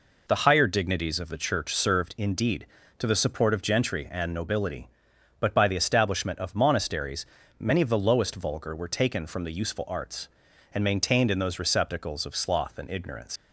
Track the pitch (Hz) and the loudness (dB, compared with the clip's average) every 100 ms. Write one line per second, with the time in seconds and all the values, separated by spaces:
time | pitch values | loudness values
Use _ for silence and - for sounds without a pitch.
0 | _ _ - 107 147 151 120 101 87 90 | _ _ -2 4 6 6 6 2 0 0
1 | 82 78 82 78 - 90 73 - 107 92 | -2 -4 -6 -8 -4 -4 -2 -2 2 2
2 | 85 - 104 90 117 90 - - - _ | 0 -4 -2 0 -2 -2 -8 -20 -20 _
3 | 113 104 123 - 110 104 - 107 123 82 | 0 2 2 2 2 2 2 2 2 -4
4 | 71 90 85 82 85 104 98 67 - _ | -6 -4 -2 -2 -2 -2 -2 -6 -14 _
5 | _ _ _ _ 110 113 104 92 - 117 | _ _ _ _ 2 4 4 2 2 2
6 | 104 92 98 85 92 101 139 120 - 82 | 2 0 -4 -6 -6 2 2 2 0 -4
7 | 69 71 - - _ _ 110 160 135 113 | -4 -8 -12 -20 _ _ 0 2 2 2
8 | 98 123 98 - 87 76 80 78 87 - | 4 2 2 -4 -6 -6 -8 -8 -6 0
9 | 131 98 80 95 85 82 110 - - 90 | 0 0 -4 -6 -6 -4 -4 -4 -6 -6
10 | 67 - - _ _ _ _ 101 101 98 | -6 -12 -14 _ _ _ _ -2 0 0
11 | - 123 120 95 92 87 90 107 87 85 | 2 2 4 2 0 -2 0 0 0 -4
12 | 85 73 - - - 85 73 - 76 92 | -6 -6 -6 -6 -2 0 -2 -8 -8 -8
13 | 90 60 - - _ | -8 -12 -10 -14 _